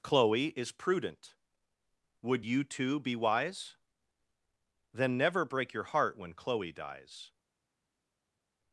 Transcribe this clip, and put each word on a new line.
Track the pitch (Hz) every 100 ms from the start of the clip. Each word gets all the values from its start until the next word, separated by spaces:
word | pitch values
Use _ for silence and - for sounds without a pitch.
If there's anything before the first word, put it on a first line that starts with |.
Chloe | - 143 110 113 151
is | - 120
prudent | - - 185 104 76 - _ _ _ _ _ _ _ _ _
would | 117 127
you | 110 131
too | 143 - 131 147
be | 127
wise? | 120 110 113 156 196 - - _ _ _ _ _ _ _ _ _ _ _
Then | 110 131 127
never | 156 180
break | 147 131 123
your | 110
heart | 95 151 117 -
when | 87
Chloe | 85 - 117 87
dies. | 78 73 67 65 - - _ _ _ _ _ _ _ _ _ _ _ _ _ _